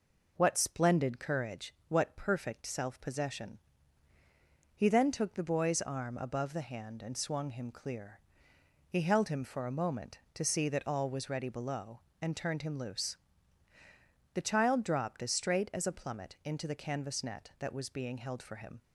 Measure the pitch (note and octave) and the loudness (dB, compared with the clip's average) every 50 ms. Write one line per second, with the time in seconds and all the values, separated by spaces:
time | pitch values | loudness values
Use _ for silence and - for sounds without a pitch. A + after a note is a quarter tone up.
0 | _ _ _ _ _ _ _ - F3 - - - - - _ - D#3+ F3 F3 D#3+ | _ _ _ _ _ _ _ 4 4 4 6 4 0 0 _ 6 8 8 8 8
1 | C#3 C3 A#2+ - - - D3 C3+ B2 A2+ F#2+ - - - _ _ _ _ D#3+ E3 | 6 2 0 -2 -2 0 0 0 0 -2 -6 -8 -10 -14 _ _ _ _ 4 4
2 | C#3+ - - - - - G3 E3+ - - A2+ _ - - - - C3 C3 B2+ - | 4 2 -2 -6 0 0 0 2 0 -6 -6 _ -8 -6 -2 -2 -2 -2 -4 -6
3 | - C#3+ B2 C#3+ C#3+ C#3 - - A2+ G2+ - - _ _ _ _ _ _ _ _ | -8 -6 -2 -2 -2 -2 -2 -8 -10 -10 -12 -18 _ _ _ _ _ _ _ _
4 | _ _ - _ _ _ _ _ _ _ _ _ _ _ _ _ G#3 G#3 G#3 A#3 | _ _ -20 _ _ _ _ _ _ _ _ _ _ _ _ _ 4 6 8 6
5 | C4 C#4+ C4 - A3 F#3 - - E3+ E3 E3 D#3+ E3 E3 E3 - - - C#3 C3 | 6 6 2 0 -2 -2 -2 -4 0 2 2 2 4 2 2 0 0 -2 -4 -4
6 | B2 A#2+ A#2+ - C3 B2 D3 C#3 C#3 C#3 D3 E3+ C3+ A#2+ B2+ A2+ G#2+ A2 A2+ A2 | -4 -4 -4 -6 -6 -4 -2 -2 -2 -2 -4 -6 -6 -6 -8 -8 -8 -8 -10 -10
7 | G2+ A2 B2+ - - - D#3 C#3+ C#3+ C#3+ A#2 C3 B2 A#2+ - - - C#3 B2+ A2 | -8 -6 -4 -6 -4 -2 -2 -2 -2 -4 -6 -6 -8 -8 -8 -8 -6 -6 -6 -6
8 | G2+ G2+ G#2 - _ _ _ _ - _ - _ _ _ _ _ _ _ - F3+ | -8 -12 -18 -20 _ _ _ _ -20 _ -20 _ _ _ _ _ _ _ -2 0
9 | D#3+ E3+ G#3 A3 G#3 - D3+ C#3 C3 - - C#3+ B2+ B2 C3 D3 F3 F3 C#3 A2+ | 4 6 6 6 6 4 0 -4 -4 -4 -6 -4 -4 -2 0 0 0 0 0 -2
10 | E2 - - - _ _ _ - D#3 - - E3 D3+ D3 C#3 C#3 - - D3 C#3 | -6 -10 -14 -20 _ _ _ -2 0 0 2 2 2 2 0 0 0 0 0 0
11 | C#3 C3 C3 C3+ - - C3+ C3 B2+ B2+ A#2 A#2+ A#2+ C3+ C#3 A2+ G2 A2 A#2 A#2+ | 0 0 0 -4 -4 -2 -4 -2 -2 -4 -6 -4 -4 -2 -4 -4 -6 -8 -14 -16
12 | _ _ _ _ D#3+ E3 D#3 - - E3+ D#3+ D3+ D3 D#3 D3+ C3+ B2 G#2+ G2 - | _ _ _ _ -4 -4 -4 -2 -2 -2 -2 -2 -2 -4 -4 -4 -4 -4 -4 -4
13 | - - - _ _ _ _ _ _ _ _ _ _ _ _ - - - - _ | -6 -6 -6 _ _ _ _ _ _ _ _ _ _ _ _ -20 -20 -20 -20 _
14 | _ _ _ _ _ _ _ F#3 - - G#3+ G#3+ A3 A#3+ C4 B3+ G#3+ - D#3+ C#3 | _ _ _ _ _ _ _ -4 -2 2 4 6 6 6 4 4 4 2 2 2
15 | A#2 A2 - - B2 A#2+ - - - F#3 F3 F#3 G#3 - - F3+ F3 F#3 E3 - | 2 -2 -4 -6 -4 -2 -2 0 2 2 2 2 2 0 -2 -2 -2 -2 -4 -4
16 | - C#3 A#2 G#2 F#2 - - _ _ D3+ D3+ D3 - D3 D3 - - D#3+ C#3+ C#3+ | -6 -6 -6 -6 -8 -12 -14 _ _ -4 -4 -4 -2 -4 -6 -6 -4 -4 -2 -2
17 | C#3 C#3 C3+ - - B2 G#2 - _ - - _ C#3 C3+ - C3+ C3 - _ C#3 | -2 -4 -4 -4 -4 -4 -6 -8 _ -18 -10 _ -6 -4 -4 -4 -6 -6 _ -4
18 | B2+ A#2+ B2+ A#2+ A#2 C3+ B2+ B2 - - A2 G#2+ A2+ - - A2+ _ _ | -4 -4 -4 -6 -4 -6 -6 -6 -8 -10 -12 -10 -10 -14 -14 -16 _ _